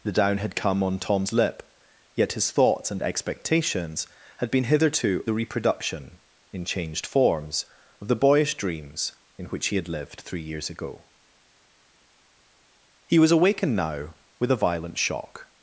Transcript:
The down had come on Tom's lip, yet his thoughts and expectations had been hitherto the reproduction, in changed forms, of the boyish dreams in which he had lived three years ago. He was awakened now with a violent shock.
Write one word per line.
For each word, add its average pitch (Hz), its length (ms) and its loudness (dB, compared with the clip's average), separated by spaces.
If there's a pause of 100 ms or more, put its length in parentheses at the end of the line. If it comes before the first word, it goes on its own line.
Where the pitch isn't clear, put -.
The 104 80 -2
down 101 280 2
had 98 160 -4
come 98 280 2
on 95 160 0
Tom's 95 340 0
lip, 113 300 2 (520)
yet 107 180 2
his - 180 -4
thoughts - 400 2
and 98 100 -4
expectations - 1040 -2 (300)
had 120 140 -2
been 127 140 2
hitherto 123 580 2
the 113 100 0
reproduction, 107 840 -4 (320)
in 87 140 -6
changed 80 400 -6
forms, 82 600 0 (340)
of 101 80 -10
the 117 80 2
boyish 143 400 4
dreams 78 580 -6 (240)
in 92 100 -8
which - 200 -4
he 101 80 -2
had 87 120 0
lived 76 340 -8
three 87 200 -8
years 78 280 -8
ago. - 360 -10 (2000)
He 170 140 6
was 160 120 8
awakened 170 440 4
now 78 400 -4 (240)
with 123 120 2
a 127 40 6
violent 87 420 0
shock. - 520 -6 (120)